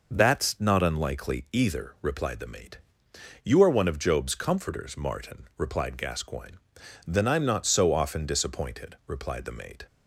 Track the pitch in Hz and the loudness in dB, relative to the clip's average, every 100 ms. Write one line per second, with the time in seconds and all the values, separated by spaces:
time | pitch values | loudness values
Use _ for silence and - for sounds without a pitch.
0 | _ 92 110 139 - - 107 98 87 78 | _ 4 4 4 -2 0 2 4 4 2
1 | 73 67 - 65 - 120 120 78 52 - | -2 -4 -4 -6 -2 0 0 0 -10 -6
2 | 73 71 73 58 58 53 - - _ _ | -6 -4 -6 -6 -12 -14 -18 -20 _ _
3 | _ - - - - 151 196 120 87 76 | _ -20 -20 -10 4 8 8 6 2 2
4 | 87 76 67 - - 190 - - - - | 2 2 0 -4 -2 -2 -2 -8 -10 -8
5 | 71 50 - - - - 76 - 64 64 | -6 -6 -10 -18 -18 -6 -4 -2 -4 -6
6 | 67 62 - 62 - - _ - - - | -8 -8 -10 -10 -12 -20 _ -20 -20 -16
7 | - 92 113 160 139 107 - - 87 76 | 0 2 4 2 2 0 0 4 4 4
8 | 71 - 73 - 67 - 69 60 - - | 0 -2 -2 -2 -2 -4 -8 -8 -16 -16
9 | - 69 - 60 60 58 50 50 - _ | -12 -8 -6 -8 -8 -12 -14 -16 -20 _